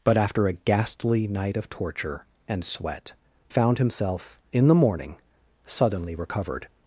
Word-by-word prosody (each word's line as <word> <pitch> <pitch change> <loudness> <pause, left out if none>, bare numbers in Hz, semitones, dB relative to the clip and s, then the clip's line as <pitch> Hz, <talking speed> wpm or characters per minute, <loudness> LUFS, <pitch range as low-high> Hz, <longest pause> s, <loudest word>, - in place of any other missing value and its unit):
But 115 0 +3
after 105 -1 +1
a 95 - -2
ghastly 110 +4 0
night 100 +1 -5
of 110 - -8
torture, - - -8 0.2
and 95 -6 -3
sweat, - - +6 0.3
found 120 0 +1
himself, 105 -7 -2
in 125 +3 +3
the 160 - +7
morning, 145 -11 +1 0.5
suddenly 90 -7 -1
recovered 85 0 -8
105 Hz, 140 wpm, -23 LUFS, 95-115 Hz, 0.5 s, the